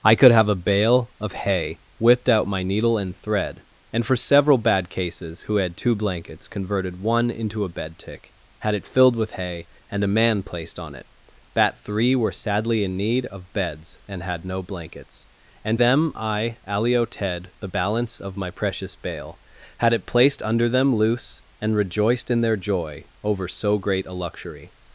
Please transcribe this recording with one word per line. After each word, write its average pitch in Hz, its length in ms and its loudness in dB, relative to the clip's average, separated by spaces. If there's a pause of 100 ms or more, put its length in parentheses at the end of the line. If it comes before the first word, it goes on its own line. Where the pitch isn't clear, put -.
I 113 120 8
could 123 160 10
have 113 180 6
a 104 60 4
bale 104 640 2
of 104 140 -6
hay, 85 460 -2 (200)
whipped 120 280 4
out 110 200 4
my 95 160 -2
needle 107 340 2
and 95 180 -4
thread, 92 460 -4 (320)
and 117 100 0
for 127 120 2
several 143 420 4
bad 101 320 0
cases 85 520 -6
who 107 160 -2
had 90 200 -2
two 120 180 2
blankets 90 520 -6
converted 92 560 -4
one 117 260 2
into 107 360 -4
a 90 40 -6
bed 82 300 -8
tick, - 340 -14 (260)
had 107 140 0
it 101 140 -4
filled 131 280 6
with 110 160 -2
hay, 87 360 -6 (240)
and 101 120 0
a 98 120 2
man 110 260 2
placed 82 380 -8
on 78 160 -10
it; 64 100 -14 (480)
bat 107 240 2
three 117 380 0
were 113 160 0
sadly 110 520 -2
in 92 140 -2
need 117 300 -2
of 92 260 -12
beds, 80 540 -6
and 92 160 -8
had 87 200 -6
no 92 200 -4
blankets; 82 640 -12 (360)
and 113 160 0
them 127 400 2
I 110 500 -4
alio 117 400 0
ted 92 540 -6
the 101 80 -8
balance 104 560 -2
of 95 160 -8
my 92 140 -4
precious - 460 -6
bale, 80 420 -8 (400)
had 117 160 4
it 101 100 -2
placed 131 380 2
under 117 260 2
them 127 260 2
loose, 110 460 0 (180)
and 110 160 0
rejoiced 104 540 2
in 117 140 2
their 113 140 2
joy 85 480 -4 (200)
over 95 240 -2
so 104 300 0
great 95 280 -2
a 90 60 -10
luxury. 85 600 -8 (220)